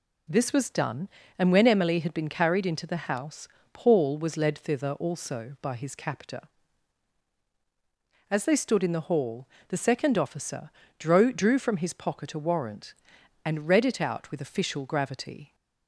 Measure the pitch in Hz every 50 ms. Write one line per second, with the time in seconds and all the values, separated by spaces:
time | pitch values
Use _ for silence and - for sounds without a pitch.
0 | _ _ _ _ _ - 151 214 247 - - 285 233 - _ 185 139 120 113 131
1 | 185 - _ - - - _ - 185 180 180 190 226 247 214 196 175 165 170 175
2 | 147 170 - 165 156 151 - - 175 160 175 202 185 185 160 147 - 160 175 160
3 | - - 143 123 135 151 - - - _ _ _ _ _ _ - - 240 233 196
4 | 151 135 143 151 160 160 - 156 151 151 147 - - - 151 123 143 139 143 -
5 | 165 170 175 - - - 139 117 110 123 143 _ - 143 123 110 143 135 - -
6 | - 160 139 _ - - - 131 - _ _ _ _ _ _ _ _ _ _ _
7 | _ _ _ _ _ _ _ _ _ _ _ _ _ _ _ _ _ _ _ _
8 | _ _ _ _ _ _ 202 208 - 311 311 - - - 226 196 185 175 170 160
9 | 151 - 180 156 131 117 113 120 131 _ _ _ _ _ - 175 - 233 240 -
10 | - 302 240 185 147 - - 143 - - - 131 147 - _ _ - _ _ _
11 | - 156 170 185 226 262 233 - 185 214 262 262 - 254 214 156 170 170 - -
12 | - 175 151 - 151 - - 156 147 165 175 165 127 107 104 101 - - - _
13 | _ - - - _ _ _ _ _ 160 160 156 147 156 180 214 233 269 - -
14 | 165 131 113 117 - - - 131 135 - - - 185 - - 147 135 - - 147
15 | 139 - 131 - - - - - 147 _ _ _ _ _ _ _ _